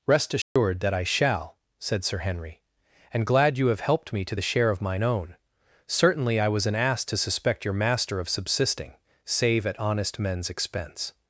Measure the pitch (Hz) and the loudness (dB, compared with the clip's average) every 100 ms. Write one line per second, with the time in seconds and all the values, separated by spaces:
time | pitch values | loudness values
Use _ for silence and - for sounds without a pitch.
0 | - 143 - 135 - 135 104 90 98 95 | 4 2 4 -4 0 2 2 2 0 0
1 | 92 - 139 95 73 _ _ _ - 107 | -2 2 2 0 -4 _ _ _ -4 -2
2 | - 92 92 87 80 78 _ _ _ _ | -2 -4 -4 -4 -8 -14 _ _ _ _
3 | _ 117 110 127 147 131 131 107 - 156 | _ -4 2 4 4 4 2 2 0 0
4 | - 104 95 101 - 123 117 92 98 95 | 0 -4 -4 -4 -2 2 2 0 -2 0
5 | 117 113 85 - _ _ _ _ - - | 0 -2 -4 -14 _ _ _ _ -6 2
6 | 175 160 123 110 107 104 104 107 127 120 | 4 4 0 2 2 2 0 0 0 0
7 | - 107 - - 127 110 104 98 110 123 | -2 -4 -2 0 0 0 -2 0 2 0
8 | - 95 87 - 95 - 135 - - - | -2 -4 -4 -6 -2 0 0 -2 -10 -16
9 | _ _ - - 120 117 101 - 107 104 | _ _ -6 0 2 2 0 -2 -2 0
10 | 98 - 101 92 90 95 - 98 80 - | -2 -2 -2 -2 -4 -6 -6 -6 -8 -10
11 | - _ | -12 _